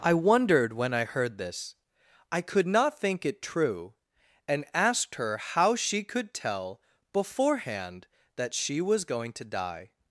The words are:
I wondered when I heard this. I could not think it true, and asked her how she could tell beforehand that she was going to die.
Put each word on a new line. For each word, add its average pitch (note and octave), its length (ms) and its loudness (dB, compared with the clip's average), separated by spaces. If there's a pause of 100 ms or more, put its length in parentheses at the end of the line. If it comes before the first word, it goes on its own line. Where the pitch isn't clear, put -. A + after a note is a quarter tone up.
I E3+ 120 6
wondered E3+ 580 6
when B2 220 0
I A#2 100 2
heard A#2+ 320 -2
this. - 380 -10 (560)
I F3 100 0
could F#3 240 2
not A3+ 340 2
think F#3+ 240 -2
it - 180 -4
true, G#2 520 -2 (540)
and D3 260 0
asked G#3+ 420 0
her A2 220 -2
how F#3 380 2
she G#3+ 280 -2
could A3+ 300 -6
tell G2 480 -6 (320)
beforehand C3+ 960 -2 (280)
that B2 200 -4
she D3 260 -2
was G3 240 0
going A#2 280 -4
to - 120 -12
die. F#2 460 -6 (180)